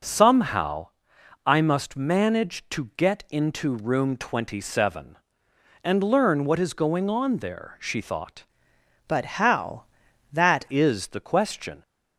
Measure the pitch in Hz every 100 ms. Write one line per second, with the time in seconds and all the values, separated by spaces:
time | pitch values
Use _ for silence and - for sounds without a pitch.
0 | - - 220 262 175 101 76 76 82 _
1 | _ _ - - - 151 156 139 - 139
2 | 139 185 214 226 175 - _ - 117 -
3 | 180 208 - 147 151 - 151 120 107 131
4 | 135 127 - 120 113 104 - - 104 82
5 | 65 - _ _ _ _ _ _ 170 196
6 | 202 269 240 147 143 170 180 - 156 170
7 | 196 220 269 185 92 90 - - - 117
8 | - 82 87 - _ _ _ _ _ _
9 | - 151 - - 226 170 87 117 _ _
10 | _ _ _ 143 180 147 - 135 156 104
11 | - 101 - 170 208 - - 78 _ _
12 | _